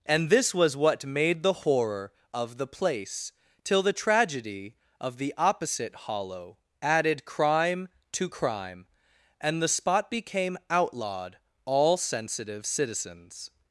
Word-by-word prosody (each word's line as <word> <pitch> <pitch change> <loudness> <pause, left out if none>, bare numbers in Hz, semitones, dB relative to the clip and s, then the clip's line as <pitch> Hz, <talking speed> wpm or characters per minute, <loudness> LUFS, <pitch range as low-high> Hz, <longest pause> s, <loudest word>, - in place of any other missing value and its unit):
And 155 +1 +3
this 255 -3 +6
was 165 -6 +4
what 150 0 +2
made 155 +4 +1
the 190 0 +5
horror 110 - 0 0.2
of 120 0 -5
the 135 -1 -4
place 130 - -3 0.3
till 195 -1 +3
the 200 0 +3
tragedy 125 - +1 0.2
of 125 -1 -6
the 140 +2 -4
opposite - - 0
hollow 95 -4 -8 0.2
added 155 -2 +2
crime 165 +4 +1 0.3
to 185 -1 -1
crime, 95 - -5 0.5
and 155 +2 0
the 165 - +3
spot 190 +6 +2
became 190 -5 -3
outlawed 105 - -1 0.3
all 145 +6 +4
sensitive 110 -9 -4
citizens. 95 - -4
145 Hz, 125 wpm, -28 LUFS, 110-175 Hz, 0.5 s, this